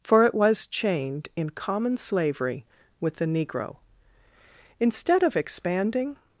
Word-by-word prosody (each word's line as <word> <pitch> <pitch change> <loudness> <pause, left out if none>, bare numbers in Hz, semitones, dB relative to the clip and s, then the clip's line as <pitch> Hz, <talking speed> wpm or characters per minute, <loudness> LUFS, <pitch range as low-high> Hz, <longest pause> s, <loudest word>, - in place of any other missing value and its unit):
For 225 0 +7
it 235 - +5
was 215 0 +4
chained 150 -8 -2
in 160 -2 -3
common 215 +9 -2
slavery 145 - -2 0.3
with 160 -1 -2
the 165 - -1
Negro. 160 -1 -3 1.0
Instead 235 +11 +3
of 340 -3 +3
expanding 220 +10 -1
195 Hz, 120 wpm, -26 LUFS, 155-230 Hz, 1.0 s, For